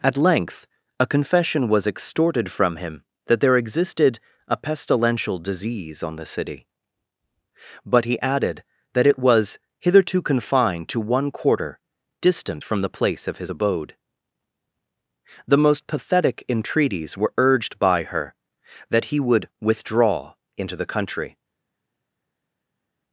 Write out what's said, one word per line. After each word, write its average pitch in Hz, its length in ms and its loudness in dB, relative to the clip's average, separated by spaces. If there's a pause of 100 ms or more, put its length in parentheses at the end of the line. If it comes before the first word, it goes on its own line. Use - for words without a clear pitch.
At 135 140 2
length, 143 480 0 (340)
a 123 60 4
confession 147 640 0
was 104 160 2
extorted 123 640 -2
from 87 260 0
him 80 260 -10 (240)
that 117 120 2
there 131 160 4
existed 127 640 0 (280)
a 117 100 -2
pestilential 117 800 -2
disease 90 640 -8
on 80 140 -6
the 78 100 -10
city; 78 420 -8 (1160)
but 117 200 2
he 120 140 -2
added 123 440 -2 (300)
that 123 120 2
it 139 140 4
was 117 400 2 (200)
hitherto 185 440 2
confined 113 680 0
to 120 100 -4
one 123 300 -2
quarter, 107 500 -2 (400)
distant 98 460 -2
from 101 220 -2
the 95 120 -4
place 98 320 -2
of 87 120 -6
his 87 120 -6
abode. 87 460 -2 (1500)
The 139 120 4
most 147 280 2
pathetic 160 640 0
entreaties 113 680 -2
were 101 220 0
urged 131 400 2
by 90 240 2
her 76 320 -6 (560)
that 117 220 0
he 147 80 0
would 120 280 2 (120)
withdraw 107 720 0 (220)
into 95 180 -8
the 82 160 -6
country. 85 480 -6 (1700)